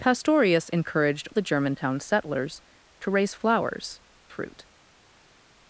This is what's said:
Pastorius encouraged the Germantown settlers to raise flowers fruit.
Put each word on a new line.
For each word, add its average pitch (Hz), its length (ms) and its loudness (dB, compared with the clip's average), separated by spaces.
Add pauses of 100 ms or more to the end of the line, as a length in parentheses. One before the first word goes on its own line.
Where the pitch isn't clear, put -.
Pastorius 247 680 4
encouraged 151 640 0
the - 80 0
Germantown 139 580 -2
settlers 147 640 -4 (400)
to - 100 -6
raise 196 220 0
flowers - 720 -2 (240)
fruit. - 380 -12 (1040)